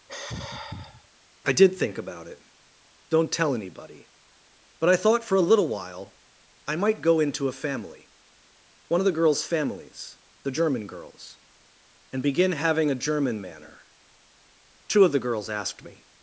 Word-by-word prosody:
I - - +4
did 190 -1 +7
think - - -3
about - - -10
it. 475 - -16 0.7
Don't 160 0 +2
tell 160 -5 +1
anybody. 95 -7 -11 0.7
But 165 +2 +3
I 185 - +7
thought 225 +5 +3
for 195 -4 0
a 190 - +5
little 195 0 +5
while - - -9 0.5
I 150 - -1
might 215 +5 0
go 165 -1 +4
into 145 -2 0
a 130 - -3
family 135 +1 -8 0.8
one 170 +3 +1
of - - -1
the 195 - +4
girls' 155 -2 +2
families 155 -4 -5 0.3
the 140 - -3
German 135 -7 -1
girls, - - -16 0.7
and 130 - -4
begin 175 +7 +2
having 160 -1 +1
a - - -1
German 135 -4 -1
manner. 80 -6 -15 1.1
Two 200 -2 +7
of 170 - +1
the 140 - +3
girls 115 -4 -4
asked 105 -3 -5
me. - - -20
155 Hz, 150 wpm, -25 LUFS, 135-180 Hz, 1.1 s, did